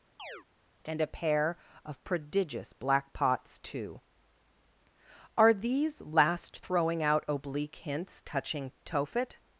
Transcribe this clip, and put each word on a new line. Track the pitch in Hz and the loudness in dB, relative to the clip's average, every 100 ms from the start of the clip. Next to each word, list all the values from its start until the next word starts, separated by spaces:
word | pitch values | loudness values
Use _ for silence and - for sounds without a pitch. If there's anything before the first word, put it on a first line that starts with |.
| _ - 640 - - _ _ _ - | _ -16 -14 -14 -18 _ _ _ -8
and | 160 | -2
a | 156 | -2
pair | - 165 151 156 175 - - | 0 0 2 2 -2 -14 -18
of | - - | -14 -14
prodigious | - 170 147 190 165 113 98 | -4 -4 0 0 0 -4 -8
black | - 131 139 - | -6 2 2 0
pots | - 135 127 - - | 0 2 2 -2 -10
too! | - 131 101 80 _ _ _ _ _ _ _ _ _ _ - - - - | -8 -6 -6 -10 _ _ _ _ _ _ _ _ _ _ -20 -20 -6 6
Are | 220 | 6
these | 208 233 262 302 - | 6 0 0 0 -4
last | 151 156 151 175 - - | 2 4 4 2 -6 -10
throwing | - 180 165 165 | 0 2 2 0
out | 151 151 - | 2 2 2
oblique | 143 139 143 147 - | -4 -2 -4 -4 -8
hints | 156 143 190 - | -6 -6 -6 -10
touching | - 143 - 151 135 _ | -4 -4 -4 -6 -6 _
Tophet? | - 147 143 240 254 - _ | -4 -2 0 -2 -4 -8 _